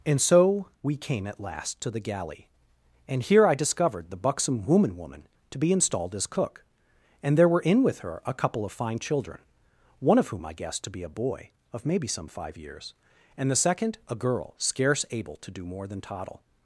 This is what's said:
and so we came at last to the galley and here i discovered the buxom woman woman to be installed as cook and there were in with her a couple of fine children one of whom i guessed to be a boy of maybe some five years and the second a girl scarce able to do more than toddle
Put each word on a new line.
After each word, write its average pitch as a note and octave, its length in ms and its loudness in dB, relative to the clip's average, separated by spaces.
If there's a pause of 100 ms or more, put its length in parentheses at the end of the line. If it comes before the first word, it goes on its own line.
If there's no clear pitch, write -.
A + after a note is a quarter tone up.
and C#3+ 140 2
so F#3 500 6 (120)
we C#3+ 160 -2
came G#2+ 300 -4
at G#2 120 -10
last E2+ 420 -8
to B2 100 -4
the A2 80 -6
galley F#2+ 500 -8 (580)
and C3 140 -2
here G#3 240 6
i E3+ 80 4
discovered C3 560 0
the F#2+ 80 -12
buxom A#2+ 480 -2
woman C#3+ 320 4
woman D2+ 300 -14 (240)
to C3+ 80 -10
be D#3+ 120 2
installed G2+ 440 0
as F#2+ 100 -2
cook - 400 -4 (560)
and D3 160 2
there E3+ 120 8
were E3+ 120 4
in G#3 220 4
with F3 160 0
her E2+ 260 -10
a B2 80 -4
couple A#2 320 -2
of F#2 60 -8
fine A2+ 260 -4
children A2+ 440 -4 (580)
one D#3+ 180 6
of B3 120 2
whom F2 140 -6
i D#2+ 100 -10
guessed D#2+ 320 -8
to - 40 -10
be F#2 140 -8
a E2 60 -8
boy G#2+ 420 -6 (200)
of - 140 -12
maybe D#3 220 0
some E2+ 200 -6
five D#2+ 300 -12
years D2 380 -16 (420)
and C3+ 140 0
the C3 40 0
second F3+ 520 0
a A#2+ 80 -6
girl A2+ 420 -4
scarce - 540 0
able G#2 240 -8
to - 160 -16
do F#2 140 -10
more F#2 200 -8
than G2+ 160 -10
toddle - 400 -10 (240)